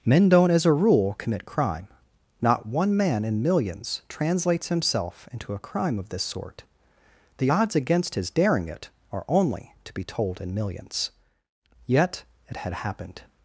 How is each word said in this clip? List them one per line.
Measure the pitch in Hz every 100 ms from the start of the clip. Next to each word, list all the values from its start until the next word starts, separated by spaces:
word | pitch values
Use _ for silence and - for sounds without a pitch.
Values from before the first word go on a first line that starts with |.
Men | - 147 196
don't | 180 180
as | 170
a | 165
rule | 147 220 139 98 98
commit | - 104
crime; | - - 123 82 95 _ _ _ _ _
not | 117 120
one | 110 131 196 202
man | 196 110
in | 110 107
millions | 135 180 101 - - - _
translates | - 156 180 175 170 -
himself | 170 - 107 87 - -
into | 117 -
a | 101
crime | - 202 190 107
of | 92
this | 90
sort; | - - 87 - - _ _ _ _ _ _ _
the | 131
odds | 170 226
against | 156 131 170 175
his | - 90
daring | - 202 131 82
it | - - _ _
are | 98 -
only | 175 180 98 - _ -
to |
be | -
told | 95 - 98 90
in | 92
millions. | 98 104 90 - - - _ _ _ _ _ _ _ -
Yet | 127 185 - - _ _
it | -
had | -
happened. | 90 107 - 87 - - _